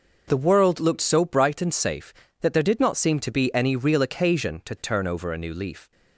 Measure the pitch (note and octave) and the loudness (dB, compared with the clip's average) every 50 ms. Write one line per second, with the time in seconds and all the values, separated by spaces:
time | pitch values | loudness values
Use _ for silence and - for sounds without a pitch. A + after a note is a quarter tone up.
0 | _ _ _ _ _ - D3 C3 C#3 E3+ G3 G3+ G3 F#3 E3+ - D#3+ E3 D#3+ - | _ _ _ _ _ -2 -2 0 2 4 4 6 4 4 2 2 0 -2 0 0
1 | - - - D#3 F3 E3 - C3+ C3 D3 D3+ - F3+ F3 - - - G2 D2+ C#2+ | -2 2 2 2 2 2 2 2 2 2 0 -2 -4 -4 -4 -2 -4 -4 -4 -6
2 | - - _ - _ _ _ _ - E3 - D#3+ D3 F3+ A3+ - C4+ A3 - - | -10 -16 _ -20 _ _ _ _ -2 0 2 2 2 2 2 2 0 0 0 0
3 | - E3 D#3 C#3+ - B2 A2+ C#3 C3 B2 - B2 B2 C3 C3+ B2 B2 D3+ D#3 C#3+ | 0 0 0 0 -2 -2 0 0 0 2 0 0 0 0 0 0 0 2 2 2
4 | C3+ B2+ - - F3+ F3 F3 D3 - F#2 D#2 E2 _ - A#2 _ - - G#2 G2+ | 0 -2 -2 -2 0 2 2 0 -2 -4 -6 -8 _ -10 -10 _ -4 -2 -2 -2
5 | F#2+ F2+ F2 E2 F2+ E2+ E2 E2 E2 E2 E2 F2 G2+ F2+ C#2+ - - _ _ _ | 0 -2 -4 -4 -4 -6 -6 -6 -6 -8 -6 -6 -8 -8 -8 -12 -20 _ _ _
6 | _ _ _ | _ _ _